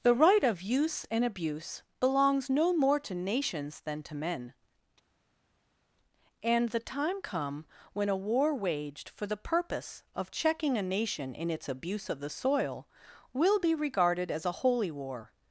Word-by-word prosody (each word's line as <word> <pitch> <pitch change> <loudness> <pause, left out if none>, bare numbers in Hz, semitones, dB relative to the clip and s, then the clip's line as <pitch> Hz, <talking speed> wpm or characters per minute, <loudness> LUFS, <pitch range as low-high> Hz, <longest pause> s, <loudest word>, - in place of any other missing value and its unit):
The 240 0 +7
right 360 - +7
of 205 -8 +2
use 275 +10 0
and 225 +1 +2
abuse 165 -9 -4 0.2
belongs 275 +1 +4
no 320 +6 +4
more 285 -1 +4
to 250 -10 -7
nations 180 - -2
than 150 0 -5
to 150 - -11
men; 145 -5 -4 1.9
and 235 0 +3
the 230 - 0
time 310 +11 -2
come 150 - -5 0.3
when 205 0 0
a 195 - +2
war 250 +10 +2
waged 150 - -4
for 210 - -6
the 210 +1 -2
purpose 340 - -2
of - - -5
checking 315 -4 +1
a 215 - +1
nation 185 - -2
in 165 +1 -3
its 160 -2 -5
abuse 175 +10 -5
of 140 - -3
the 145 +1 -6
soil 275 - -1 0.4
will 370 +10 +4
be 335 -3 +3
regarded 180 - +1
as 160 +3 -3
a - - +2
holy 245 -8 +3
war. 135 -5 -8
210 Hz, 165 wpm, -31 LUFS, -, 1.9 s, The